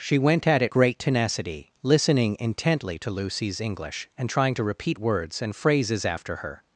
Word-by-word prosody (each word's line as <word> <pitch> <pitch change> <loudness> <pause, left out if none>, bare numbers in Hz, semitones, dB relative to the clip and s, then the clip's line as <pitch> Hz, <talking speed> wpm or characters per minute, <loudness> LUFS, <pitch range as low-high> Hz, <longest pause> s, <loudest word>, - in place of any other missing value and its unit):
She 145 - +2
went 155 +5 +3
at 145 -5 +5
it 120 - 0
great 125 0 +4
tenacity, 115 - -2
listening 130 -7 +4
intently 115 - -1
to - - -6
Lucy's 100 0 -4
English 110 -4 -7
and 120 - -4
trying 135 +1 +2
to 120 - -2
repeat 105 +11 -3
words 100 -6 -2
and 110 -3 -4
phrases 125 - +1
after - - -4
her. - - -10
115 Hz, 180 wpm, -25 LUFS, 105-140 Hz, -, at